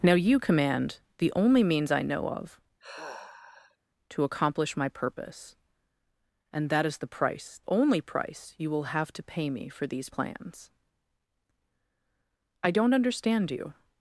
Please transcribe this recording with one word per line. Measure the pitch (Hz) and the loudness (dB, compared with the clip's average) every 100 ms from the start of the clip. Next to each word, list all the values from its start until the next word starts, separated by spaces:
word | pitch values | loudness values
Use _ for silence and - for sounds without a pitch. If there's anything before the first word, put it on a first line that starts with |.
Now | 175 | 6
you | 180 185 269 | 6 4 2
command | - 156 139 127 127 - _ - | 4 2 2 0 -4 -8 _ -2
the | 165 | 0
only | - 220 262 | 4 4 6
means | 190 151 147 | 6 2 2
I | 143 | 0
know | 143 147 - | 0 -2 -4
of, | - - - _ _ - - - - - - - - _ _ _ _ _ | -6 -10 -18 _ _ -18 -14 -12 -14 -16 -20 -20 -20 _ _ _ _ _
to | - | -2
accomplish | 143 - 151 147 151 - | -2 2 0 2 -2 -2
my | 139 | -4
purpose. | - 127 - - - - _ _ _ _ _ _ _ _ _ _ | -2 -6 -6 -14 -14 -20 _ _ _ _ _ _ _ _ _ _
And | 151 151 | -4 0
that | 151 156 | 2 0
is | - | -4
the | - | -12
price, | - 139 - - - - | 0 0 0 -14 -16 -2
only | 196 294 185 | 2 4 2
price, | - 139 - - - - | 0 -4 -4 -10 -20 -8
you | 156 | -4
will | 151 143 | -4 -2
have | 156 156 | -4 -4
to | - | -8
pay | - 175 151 | -10 -6 -4
me | 127 - | -4 -10
for | - 143 | -8 -6
these | 131 - | -6 -8
plans." | - - - - - - _ _ _ _ _ _ _ _ _ _ _ _ _ _ _ _ _ _ _ | -6 -6 -6 -16 -18 -20 _ _ _ _ _ _ _ _ _ _ _ _ _ _ _ _ _ _ _
"I | 180 | 0
don't | 190 240 | 4 4
understand | 262 247 - 226 226 185 | 4 2 0 0 0 0
you." | 135 - - _ _ | -4 -8 -14 _ _